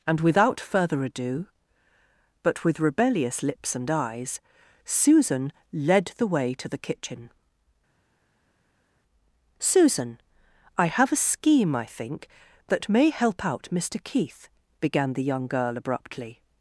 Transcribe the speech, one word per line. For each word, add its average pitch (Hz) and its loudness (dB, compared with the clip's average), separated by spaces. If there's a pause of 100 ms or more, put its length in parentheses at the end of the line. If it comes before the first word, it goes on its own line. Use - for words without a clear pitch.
And 160 2
without 165 4
further 165 0
ado, 131 -6 (920)
but - -2
with 165 0
rebellious 156 0
lips - -4
and 123 -6
eyes, 123 -4 (440)
Susan 156 4 (180)
led 180 2
the 247 0
way 135 -2
to - -14
the - -8
kitchen. - -10 (2250)
"Susan, 143 2 (580)
I 175 4
have 254 2
a 294 0
scheme, 226 2
I 113 -4
think, - -12 (400)
that - -4
may 269 4
help - -2
out - -4
Mister 180 -4
Keith," - -4 (300)
began 139 0
the 131 -4
young 131 -2
girl 123 -2
abruptly. 120 -8 (200)